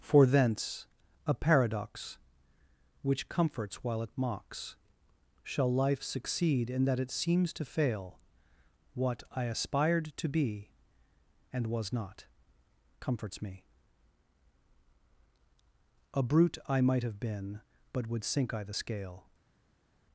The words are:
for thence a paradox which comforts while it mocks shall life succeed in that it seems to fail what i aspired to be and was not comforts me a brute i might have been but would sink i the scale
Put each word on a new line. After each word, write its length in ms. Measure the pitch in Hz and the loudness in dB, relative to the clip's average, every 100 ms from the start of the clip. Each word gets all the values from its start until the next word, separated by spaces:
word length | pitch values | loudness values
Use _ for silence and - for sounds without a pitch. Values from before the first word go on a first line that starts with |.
for 240 | - 147 | 6 8
thence 600 | 131 139 123 110 - - - _ _ _ | 8 6 4 0 -6 -10 -16 _ _ _
a 80 | - | -4
paradox 840 | 135 156 147 120 107 104 - - - - _ _ _ _ _ _ _ | 0 4 4 4 -2 -6 -12 -14 -16 -20 _ _ _ _ _ _ _
which 280 | 135 135 - | -2 -2 -2
comforts 540 | - 165 - 104 - | 0 2 0 -8 -6
while 180 | 120 113 | -4 -4
it 80 | 113 - | -4 -2
mocks 580 | 127 101 - - - - _ _ _ _ _ _ | -2 -2 -8 -14 -14 -16 _ _ _ _ _ _
shall 320 | - - 127 | -6 0 2
life 300 | 127 139 139 | 4 2 0
succeed 680 | - 127 - - 170 131 120 | -2 -6 -6 0 2 2 0
in 140 | 127 | 2
that 140 | 131 127 | 2 2
it 100 | 127 | -2
seems 440 | - 170 175 175 | -2 2 2 2
to 100 | - | -2
fail 560 | 143 - 143 107 92 - _ _ _ _ _ _ _ | -6 0 0 0 -6 -16 _ _ _ _ _ _ _
what 300 | 123 127 120 - | -2 -2 -2 -8
i 140 | - | -4
aspired 680 | 123 113 - 139 156 170 156 - | -4 -4 -2 0 2 2 -2 -6
to 100 | 156 | -2
be 440 | 156 131 104 104 _ _ _ _ _ _ _ _ | 0 0 -4 -12 _ _ _ _ _ _ _ _
and 140 | 127 113 | -4 -2
was 260 | 113 110 | -2 -2
not 320 | 120 95 - - _ _ _ _ _ _ _ | -4 -6 -12 -20 _ _ _ _ _ _ _
comforts 420 | - 120 104 - | -4 -4 -4 -8
me 220 | 104 92 _ _ _ _ _ _ _ _ _ _ _ _ _ _ _ _ _ _ _ _ _ _ _ _ _ | -10 -12 _ _ _ _ _ _ _ _ _ _ _ _ _ _ _ _ _ _ _ _ _ _ _ _ _
a 80 | 139 | -2
brute 360 | 120 151 170 - - | 2 4 4 2 -2
i 140 | 135 | 2
might 220 | 127 131 | 4 2
have 160 | 117 104 | -2 -6
been 420 | 113 104 98 104 _ _ _ | -6 -6 -8 -10 _ _ _
but 140 | 131 113 | -6 -4
would 180 | 117 | -6
sink 280 | - 143 123 | -2 -2 -2
i 100 | 110 | -4
the 80 | 101 | -8
scale 580 | 101 - 104 95 90 - _ _ _ _ _ _ _ _ | -8 -6 -6 -8 -12 -20 _ _ _ _ _ _ _ _